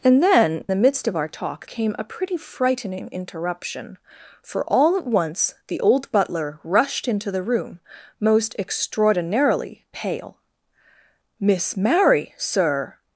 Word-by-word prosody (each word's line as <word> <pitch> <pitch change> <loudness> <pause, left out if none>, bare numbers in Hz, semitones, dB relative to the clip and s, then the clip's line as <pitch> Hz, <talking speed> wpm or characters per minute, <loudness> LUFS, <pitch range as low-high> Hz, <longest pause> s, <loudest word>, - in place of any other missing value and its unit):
And 255 +3 +6
then 160 - +4
the 190 - 0
midst 265 +7 +3
of 175 - -2
our 155 -1 -1
talk - - -8
came 220 -2 -3
a 215 - -5
pretty 370 - -5
frightening 250 - -3
interruption, 175 -1 -7 0.5
for - - -4
all 320 +7 +4
at 365 - -4
once 185 -8 +1
the - - -5
old 275 - +3
butler 165 - -1
rushed 210 +8 +1
into 205 -2 -2
the 190 -1 -3
room, 225 -5 -3 0.4
most 220 +1 +3
extraordinarily 215 +5 0
pale: - - -6 1.0
"'Miss 195 -2 +1
Mary, 250 - +3
sir! 160 - -1
210 Hz, 130 wpm, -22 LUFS, 180-255 Hz, 1.0 s, And